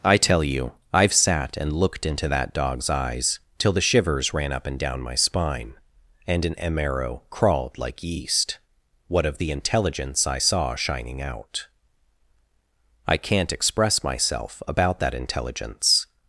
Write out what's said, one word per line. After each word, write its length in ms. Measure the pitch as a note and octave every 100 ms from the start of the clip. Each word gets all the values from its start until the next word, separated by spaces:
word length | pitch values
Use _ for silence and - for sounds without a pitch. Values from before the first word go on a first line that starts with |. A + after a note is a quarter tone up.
I 140 | G2 G#2
tell 260 | - F2
you, 300 | D2 C2 B1 - _
I've 200 | F2+ G2+
sat 440 | - - D#2+ C2 -
and 140 | D2
looked 340 | D#2 F#2 -
into 220 | D#2+ D2 D#2
that 260 | C#2 B1
dog's 360 | D2+ C2+ B1+ -
eyes 500 | C#2 B1+ B1 - - _ _
till 140 | G#2+
the 100 | F#2
shivers 520 | - B2 F2+ C#2 C2
ran 180 | D#2 C#2+
up 140 | C2
and 140 | C#2 C2
down 220 | C#2 C2
my 140 | A#1+
spine 600 | B1+ - F#2 D#2+ B1+ A1+ - _ _ _ _ -
and 180 | F2
an 280 | E2+ D2+ E2+
marrow 500 | D#2+ D2 C2 B1+ B1 _
crawled 480 | - G#2+ D2 B1 -
like 260 | B1 -
yeast, 540 | E2 E2+ - - - - _ _ _ _ _
what 180 | F2+
of 120 | D2+ C#2+
the 140 | E2
intelligence 760 | C#2 - A#2 F#2 D2 C2+ C2+
I 140 | D2 C2
saw 380 | - F#2 C2+ B1+
shining 460 | - C2 A#1+ C2
out. 440 | C#2 A1+ - - - _ _ _ _ _ _ _ _ _ _ _ _ _ -
I 100 | E2
can't 340 | - G2+ F2
express 520 | D2+ - - G#2+ -
myself 580 | C#2 B1+ - A#1+ G#1+ - -
about 320 | D#2+ F2+ F2+
that 140 | C#2
intelligence. 920 | B1 B1 - B1 A#1 A1 - - - - _